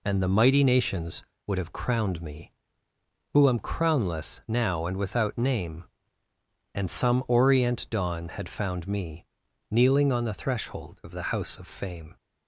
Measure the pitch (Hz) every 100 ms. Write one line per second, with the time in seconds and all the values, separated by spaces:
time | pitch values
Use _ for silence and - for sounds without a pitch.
0 | 101 98 92 98 127 139 139 127 - 92
1 | 82 - - _ - 95 85 - - 117
2 | 104 87 80 73 - _ _ _ _ _
3 | _ _ _ 147 139 120 - - 165 151
4 | 95 80 - - - 117 107 85 85 95
5 | 98 120 107 - 131 123 85 80 - _
6 | _ _ _ _ _ _ _ 98 95 -
7 | 123 123 - 120 131 135 123 123 - 107
8 | 90 85 85 - 95 - 98 90 90 101
9 | 85 78 _ _ _ _ _ 110 127 139
10 | 143 123 117 104 - 120 - 80 76 87
11 | 82 87 - 110 - - 90 - 98 85
12 | 80 - _ _